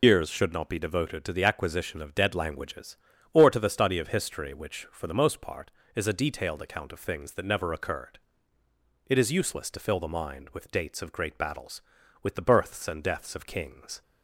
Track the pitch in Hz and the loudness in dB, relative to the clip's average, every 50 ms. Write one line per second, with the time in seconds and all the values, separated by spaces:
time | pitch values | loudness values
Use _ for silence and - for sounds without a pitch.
0 | - 120 104 87 78 - - - 107 85 80 85 78 _ 92 82 82 78 85 87 | 10 8 8 8 4 -2 0 0 0 0 0 -6 -6 _ -6 -6 -4 -2 0 -2
1 | 82 78 - 78 - - 85 92 90 104 - - - 85 78 90 82 - - 80 | -2 -2 -6 -8 -8 -4 -2 2 2 2 2 2 -4 -2 -2 -2 -4 -6 -10 -12
2 | 76 73 - - 98 101 101 87 80 80 71 69 69 - - - - - - _ | -14 -6 0 0 0 2 0 -4 -4 -4 -6 -8 -12 -12 -14 -16 -18 -18 -20 _
3 | _ _ _ _ _ _ _ 160 156 135 - 120 107 101 - - 110 92 92 85 | _ _ _ _ _ _ _ 10 10 10 10 6 0 0 2 2 2 2 2 0
4 | 78 - - 104 - - - - 76 69 69 71 78 76 - - - - - - | -2 -2 -2 -4 -4 -4 -8 -8 -10 -10 -10 -12 -14 -12 -12 -14 -16 -16 -12 -10
5 | - 82 85 120 147 147 - - - - - 69 71 - _ _ _ _ _ 117 | -8 -4 0 2 2 2 0 -2 -12 -12 -12 -12 -14 -18 _ _ _ _ _ -2
6 | 98 107 101 90 135 151 - - 95 87 78 76 - - - - 76 73 - - | -2 -2 -2 0 -2 -2 -2 -4 -4 -4 -4 -6 -12 -10 -10 -10 -10 -10 -14 -10
7 | - - 87 73 71 67 - - 90 98 104 98 92 85 80 - - - 80 67 | -8 -6 -6 -6 -8 -12 -10 -8 -2 -2 -2 0 0 -4 -4 -4 -4 -6 -6 -6
8 | 60 - - - _ _ _ _ _ _ _ _ _ _ _ _ _ _ _ _ | -8 -14 -20 -20 _ _ _ _ _ _ _ _ _ _ _ _ _ _ _ _
9 | _ _ 135 131 120 107 151 190 - - - 71 - - - - - - 101 87 | _ _ 4 4 4 4 2 0 0 -2 -4 -6 -10 -8 -12 -6 -2 0 0 0
10 | 82 78 80 85 80 71 69 67 69 - - - - - - 95 82 76 - - | -2 -4 -4 -4 -4 -6 -8 -14 -16 -14 -14 -14 -14 -4 -4 -4 -4 -4 -8 -10
11 | 98 80 - - 85 76 - _ 78 76 73 65 - - - - _ _ _ _ | -10 -8 -6 -6 -6 -6 -4 _ -4 -4 -4 -8 -12 -14 -16 -18 _ _ _ _
12 | _ _ _ _ - 101 - - 82 - 123 104 - - - - - - 80 78 | _ _ _ _ -8 -6 -6 -2 4 6 6 6 6 0 -12 -10 -10 -8 -8 -4
13 | 78 92 82 - - - - - - - - 98 78 65 64 64 - - - - | -4 -4 -4 -4 -8 -12 -12 -12 -12 -8 -8 -8 -8 -8 -14 -20 -16 -16 -16 -16
14 | _ _ _ _ | _ _ _ _